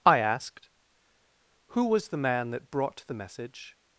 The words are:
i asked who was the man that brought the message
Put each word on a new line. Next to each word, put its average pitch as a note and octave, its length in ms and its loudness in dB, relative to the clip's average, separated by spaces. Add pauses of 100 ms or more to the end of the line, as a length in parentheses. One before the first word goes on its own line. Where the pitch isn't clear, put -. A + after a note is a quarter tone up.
i E3 120 10
asked A2 500 -2 (1000)
who B3 180 0
was A3 220 2
the E3 100 -6
man B2 320 0
that - 220 -8
brought C#3 340 -4
the - 80 -10
message A#2 640 -12 (220)